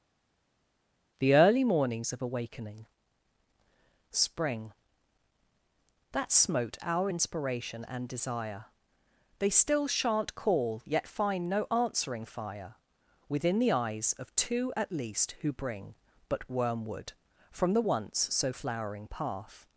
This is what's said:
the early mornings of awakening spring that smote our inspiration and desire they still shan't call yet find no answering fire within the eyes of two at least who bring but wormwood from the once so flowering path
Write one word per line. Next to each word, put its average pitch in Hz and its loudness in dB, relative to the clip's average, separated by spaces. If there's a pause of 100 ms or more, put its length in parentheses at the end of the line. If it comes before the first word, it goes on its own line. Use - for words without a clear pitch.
(1200)
the 135 6
early 208 8
mornings 135 2
of 127 -8
awakening 117 -6 (1200)
spring 113 -2 (1400)
that 262 -2
smote 123 2
our 175 0
inspiration 135 -4
and 123 -6
desire 117 -6 (720)
they 202 2
still 294 2
shan't 220 0
call 123 2
yet 147 0
find 190 -2
no 202 0
answering 180 -2
fire 104 -8 (520)
within 175 2
the 240 4
eyes 110 0
of - -12
two 247 0
at - -4
least 120 -4
who 151 0
bring 107 -8 (340)
but - -4
wormwood 117 -2 (380)
from 180 0
the 226 4
once 127 0
so 131 0
flowering 107 -4
path 107 -6 (100)